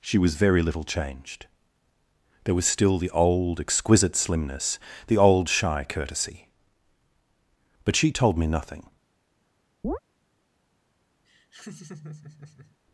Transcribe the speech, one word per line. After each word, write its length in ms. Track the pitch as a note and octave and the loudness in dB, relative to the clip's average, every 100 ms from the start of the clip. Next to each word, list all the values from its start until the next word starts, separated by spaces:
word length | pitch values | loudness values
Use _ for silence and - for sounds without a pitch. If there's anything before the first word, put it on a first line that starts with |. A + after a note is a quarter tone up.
She 160 | - G2+ | 0 2
was 180 | F2 | 2
very 280 | D2 G2+ F2+ | 2 2 4
little 200 | E2 D#2+ | 2 -4
changed. 600 | D#2 E2 C#2+ C2 C2+ - - _ _ _ _ _ _ _ _ _ | -8 -8 -8 -12 -18 -20 -20 _ _ _ _ _ _ _ _ _
There 120 | - | -2
was 100 | F2+ | 0
still 320 | - - G2 F#2 | 0 2 2 2
the 140 | F2+ | -2
old 480 | E2 F2 F2+ F2+ E2+ | 2 2 2 -2 -4
exquisite 560 | - - - A2 F#2 | -4 -4 4 4 4
slimness, 640 | - - E2 C#2+ C2+ - - - - | -2 -2 -4 -4 -8 -8 -8 -14 -20
the 120 | - A2 | -2 6
old 300 | G2 F#2 F2 | 6 6 2
shy 380 | - F2 D2+ C#2+ | -2 -2 -4 -6
courtesy. 640 | - C#2 - - - _ _ _ _ _ _ _ _ _ _ _ _ _ _ | -8 -8 -8 -8 -10 _ _ _ _ _ _ _ _ _ _ _ _ _ _
But 100 | - | -2
she 160 | - D#3 | 0 0
told 260 | - A#2+ E2 | 2 2 2
me 100 | D#2+ | 0
nothing. 440 | D#2+ - D#2+ - _ _ _ _ _ _ _ _ _ A#3 G#4 _ _ _ _ _ _ _ _ _ _ _ _ _ _ _ - - - D#3+ D#3 D3+ D3+ - - D3 - D3 _ _ | -2 -6 -18 -20 _ _ _ _ _ _ _ _ _ -8 -8 _ _ _ _ _ _ _ _ _ _ _ _ _ _ _ -20 -20 -20 -18 -18 -16 -18 -20 -20 -20 -20 -20 _ _